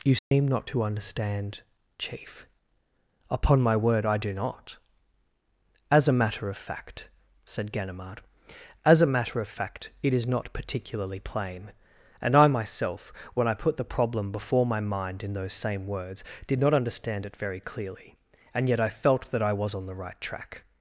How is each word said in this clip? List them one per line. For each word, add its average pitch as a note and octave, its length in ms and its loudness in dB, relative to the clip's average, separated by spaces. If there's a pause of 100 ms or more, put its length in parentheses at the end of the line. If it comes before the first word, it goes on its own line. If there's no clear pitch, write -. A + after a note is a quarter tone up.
You C3 120 4
seem C#3 320 0
not C3 200 -2
to A#2 180 -2
understand, G#2 760 -4 (360)
chief?" - 480 -12 (800)
"Upon C3 320 4
my A#2 140 4
word, A2 320 2
I G#2+ 100 2
do G2+ 160 -2
not!" G#2 440 -6 (1120)
"As D3 160 8
a C3+ 80 6
matter A2 340 0
of G2 80 -6
fact," - 520 -12 (360)
said G#2 280 -6
Ganimard, F#2+ 480 -8 (640)
"as D#3+ 180 10
a C#3+ 100 4
matter A#2+ 280 0
of E2 80 -6
fact, - 420 -10 (100)
it C#3 120 2
is A#2+ 120 2
not B2 280 -2
particularly G2 680 -6
plain. F#2+ 540 -8 (480)
And B2 160 2
I D3 100 10
myself, A2 640 -2 (240)
when A#2+ 140 2
I A2 60 2
put - 220 0
the B2+ 60 -6
problem A#2 480 0
before B2 340 0
my A#2 140 0
mind G2 460 -4
in G2+ 80 -6
those F#2+ 200 -4
same G2 320 -2
words, G2 380 -6 (240)
did C3 140 0
not C#3+ 160 4
understand A2+ 500 -2
it G2+ 100 -12
very F#2+ 240 -6
clearly... - 540 -10 (400)
And B2+ 160 0
yet A#2 120 2
I A2 80 2
felt - 420 2
that A2+ 120 0
I G#2 100 2
was G2+ 200 -2
on F#2+ 140 -6
the F#2 80 -10
right F#2 260 -12
track... - 460 -12 (140)